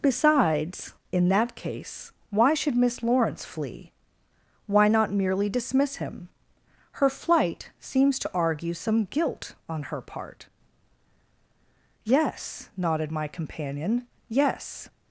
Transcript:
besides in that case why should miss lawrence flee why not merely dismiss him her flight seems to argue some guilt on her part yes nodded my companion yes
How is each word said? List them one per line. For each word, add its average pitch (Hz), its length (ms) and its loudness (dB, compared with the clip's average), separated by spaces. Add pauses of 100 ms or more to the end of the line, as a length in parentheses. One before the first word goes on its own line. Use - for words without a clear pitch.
besides 202 920 2 (180)
in 180 180 4
that 214 260 2
case - 560 -8 (200)
why 233 240 4
should 285 200 -2
miss 247 280 2
lawrence 233 420 0
flee - 460 -8 (760)
why 208 220 4
not 214 260 2
merely 190 340 0
dismiss 254 500 0
him 170 320 -8 (640)
her 277 160 2
flight - 600 0 (100)
seems 269 400 2
to - 140 -6
argue 165 400 0
some 220 320 0
guilt - 480 -4 (160)
on 156 220 -6
her 143 100 -4
part - 460 -12 (1600)
yes - 720 0
nodded 160 360 0
my 156 160 -4
companion 156 800 -4 (200)
yes - 640 -2 (200)